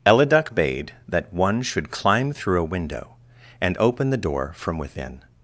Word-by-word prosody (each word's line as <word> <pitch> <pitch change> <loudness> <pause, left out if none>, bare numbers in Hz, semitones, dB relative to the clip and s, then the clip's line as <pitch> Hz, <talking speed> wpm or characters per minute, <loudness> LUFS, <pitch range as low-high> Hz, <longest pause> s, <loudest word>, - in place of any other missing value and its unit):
Eliduc 155 +2 +6
bade 65 - -1
that - - -2
one 95 +6 +1
should 130 - -3
climb 120 +8 +2
through 95 -9 0
a 85 - 0
window, 85 +2 -7 0.5
and 90 -1 +1
open 125 +4 +2
the 135 - +1
door 70 -8 -3
from 85 -2 -5
within. 65 -3 -10
95 Hz, 165 wpm, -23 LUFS, 80-125 Hz, 0.5 s, Eliduc